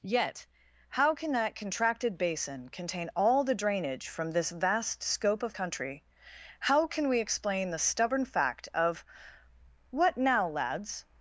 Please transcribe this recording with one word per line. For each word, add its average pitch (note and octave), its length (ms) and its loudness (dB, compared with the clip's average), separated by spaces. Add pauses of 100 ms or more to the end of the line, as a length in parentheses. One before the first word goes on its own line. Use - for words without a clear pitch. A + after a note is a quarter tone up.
"Yet, G#3 440 -2 (420)
how D4 240 4
can D#4 200 -4
that A3+ 220 0
contracted A3+ 600 0
basin D3 520 -2
contain F3 460 -6
all A#3+ 280 4
the C4 100 0
drainage G3 560 -2
from E3 220 -4
this E3 180 0
vast F#3 540 -2
scope G#3+ 400 0
of A3+ 100 -6
country? C#3+ 540 -6 (560)
How D4+ 260 4
can D4 220 0
we B3 100 2
explain F#3+ 520 -2
the E3 80 -2
stubborn B3+ 460 2
fact C3+ 480 0
of E3 320 2 (840)
What D#4+ 280 2
now, B3 300 4
lads?" D3 580 -4 (140)